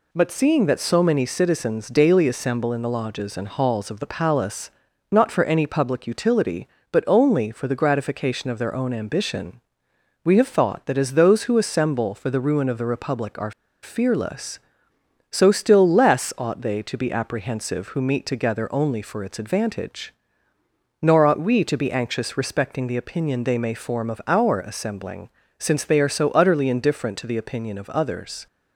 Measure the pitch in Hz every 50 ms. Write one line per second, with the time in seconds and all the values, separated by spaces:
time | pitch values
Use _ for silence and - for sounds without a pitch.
0 | _ _ _ 165 - - - - 262 285 320 302 208 147 135 - - - 175 170
1 | 175 170 151 143 127 - - - 180 175 165 - - 117 110 110 107 - 123 147
2 | 151 165 180 185 165 131 - - - 131 120 120 113 117 120 117 117 120 120 117
3 | 110 110 107 - 104 101 - - 98 101 - - 135 127 117 107 101 - 107 101
4 | 143 - - - 165 160 151 135 113 107 - - - - _ _ _ _ _ _
5 | _ _ 196 214 233 - - 175 - - 160 160 151 143 - 160 139 123 131 -
6 | - - 123 - - 220 247 226 - 95 85 90 - _ _ _ _ _ - 160
7 | - - 180 226 269 285 214 139 110 107 113 - - 127 135 127 156 147 143 139
8 | - - 131 - - 131 123 - - 131 120 110 123 110 - 127 131 127 123 113
9 | 107 104 - 180 208 - - 101 90 85 - - _ _ _ _ _ _ _ _
10 | _ _ _ _ _ 165 185 214 262 - - - 131 101 - - _ - 135 135
11 | 139 123 131 160 165 185 214 214 - - 240 226 208 - - 170 151 156 143 123
12 | 113 101 104 - _ 139 123 135 123 147 151 147 135 131 120 110 120 117 120 -
13 | - - 117 117 113 104 _ - 107 107 - _ _ _ _ _ - - - -
14 | 240 254 226 143 92 - - - - - - - _ _ _ _ _ _ _ _
15 | _ _ _ _ _ _ - - 190 190 202 - - - 214 196 190 175 165 202
16 | 277 208 135 127 - - - - 127 113 - - 120 113 104 107 107 - - 117
17 | 127 123 - 113 110 _ 123 110 95 127 113 107 - - 90 90 98 - - 143
18 | 131 131 139 139 - - 139 113 - 117 107 110 113 - - 139 151 151 123 107
19 | 101 - - 107 98 95 - - 107 - - 196 226 226 - - 87 - - -
20 | - - _ _ _ _ _ _ _ _ _ _ _ _ _ _ _ _ _ _
21 | - 160 160 160 151 147 151 - 156 202 247 226 160 - 151 123 143 127 - 131
22 | 120 - - - 117 - - - 131 - - - 131 - - 135 127 120 123 120
23 | - - - 170 165 151 135 123 120 131 123 117 117 113 110 - - - 120 117
24 | 113 113 113 - - - 165 202 240 220 135 95 - - - - - 110 104 95
25 | 95 92 92 92 92 - _ _ _ _ _ _ - - 151 143 - - 156 147
26 | 143 143 - - 151 147 - 156 175 190 175 147 135 131 123 127 117 147 147 -
27 | - 117 98 - - 117 120 113 110 - - 117 113 110 101 98 101 - - 156
28 | 156 127 87 87 - - - - - _ _ _ _ _ _